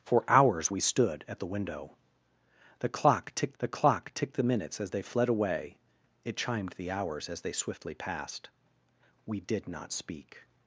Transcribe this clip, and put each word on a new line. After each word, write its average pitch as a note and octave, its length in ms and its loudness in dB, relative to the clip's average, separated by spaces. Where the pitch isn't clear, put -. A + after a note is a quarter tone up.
For - 240 4
hours A#2 440 6
we F#2+ 100 -2
stood F2+ 480 2
at G2+ 120 -8
the G2+ 60 -4
window. F2 500 -6
The B2 100 -2
clock - 460 4
ticked - 220 -4
the - 100 -2
clock - 460 2
ticked - 220 -4
the B2+ 80 0
minutes A#2+ 360 0
as G2 120 -4
they G2+ 100 -2
fled A#2+ 260 0
away. F#2 500 0
It A2+ 140 -4
chimed G#2 400 -2
the F2+ 140 -4
hours F2 380 -4
as E2+ 120 -6
they E2+ 100 -4
swiftly - 420 -6
passed. - 560 -8
We G#2 140 -4
did G2 280 -4
not D#2+ 240 -10
speak. - 560 -12